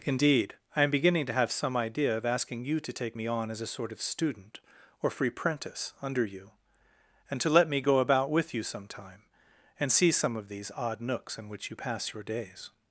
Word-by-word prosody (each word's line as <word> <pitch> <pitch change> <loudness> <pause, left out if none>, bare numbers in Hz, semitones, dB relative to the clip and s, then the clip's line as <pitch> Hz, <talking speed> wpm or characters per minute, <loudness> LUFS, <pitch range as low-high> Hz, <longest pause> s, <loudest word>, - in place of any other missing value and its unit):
Indeed, 140 0 +4 0.2
I 150 - +6
am 145 - +5
beginning 155 +2 +4
to 115 - -2
have 125 -2 +2
some 130 - -1
idea 115 +1 0
of 110 - -6
asking 120 0 -1
you 155 +3 0
to 155 - -8
take 115 -2 -6
me 110 0 -5
on 115 -1 -2
as 110 0 -7
a - - -4
sort 115 -1 -5
of - - -12
student, 115 - -3 0.4
or - - +2
free 130 - 0
'prentice, 155 +4 -4
under 135 -3 0
you, 95 -2 -10 0.8
and 140 -3 -3
to 165 - +2
let 170 +1 +8
me 140 -2 0
go 140 0 +5
about 135 +1 +4
with 160 -2 +1
you 115 - -1
sometime, 100 0 -10 0.6
and 145 -3 +2
see 175 -2 +7
some 120 -5 +2
of 105 -2 -8
these 100 0 -9
odd 115 -1 -4
nooks 120 -1 -5
in 110 -1 -12
which 105 -1 -8
you - - -11
pass - - -4
your 110 - -10
days." 110 -4 -7
125 Hz, 220 wpm, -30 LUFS, 110-145 Hz, 0.8 s, let